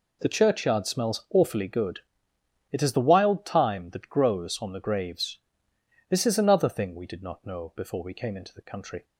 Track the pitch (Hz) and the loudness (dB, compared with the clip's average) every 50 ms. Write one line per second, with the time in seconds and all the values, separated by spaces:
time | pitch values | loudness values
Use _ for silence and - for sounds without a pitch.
0 | _ _ _ _ - 143 - - 220 220 202 - - 139 113 107 95 - - 127 | _ _ _ _ -4 -4 2 4 4 4 4 2 0 0 0 0 -2 -4 -4 -2
1 | 117 113 110 - _ _ - 131 127 - - 107 98 95 - 120 107 90 - - | -2 -2 -4 -6 _ _ 4 4 4 4 2 -4 -4 -2 -2 -2 -2 -2 -4 -10
2 | _ _ _ _ _ _ _ _ _ _ _ _ _ _ - 131 147 135 - 139 | _ _ _ _ _ _ _ _ _ _ _ _ _ _ -4 -2 -2 2 2 2
3 | 123 139 170 190 202 208 202 - _ - - 165 143 113 101 95 87 87 - 104 | 6 6 6 6 6 4 0 0 _ 0 2 2 2 2 -2 -6 -10 -10 -12 -12
4 | - _ - 143 139 123 104 90 85 87 - - 117 98 95 95 - 107 107 98 | -14 _ 0 2 4 4 2 0 -4 -8 -8 -8 -8 -8 -8 -8 -4 -2 -2 -2
5 | 92 87 82 - - - - _ _ _ _ _ _ _ _ _ _ _ _ _ | -2 -6 -6 -6 -6 -8 -8 _ _ _ _ _ _ _ _ _ _ _ _ _
6 | _ _ 185 185 - 247 190 214 214 202 202 175 - 123 - - 104 92 85 87 | _ _ 0 2 2 2 2 4 4 4 6 4 4 0 0 -4 -6 -6 -6 -12
7 | 90 - 90 85 92 90 85 _ _ 101 92 87 85 80 _ - 92 - - 92 | -12 -12 -12 -10 -8 -10 -10 _ _ -10 -8 -8 -10 -10 _ -10 -8 -6 -8 -8
8 | 87 92 95 - - 117 98 95 92 - _ - _ - - 101 87 - - 90 | -8 -10 -10 -8 -8 -8 -8 -8 -12 -14 _ -20 _ -14 -14 -12 -12 -12 -12 -12
9 | _ _ _ | _ _ _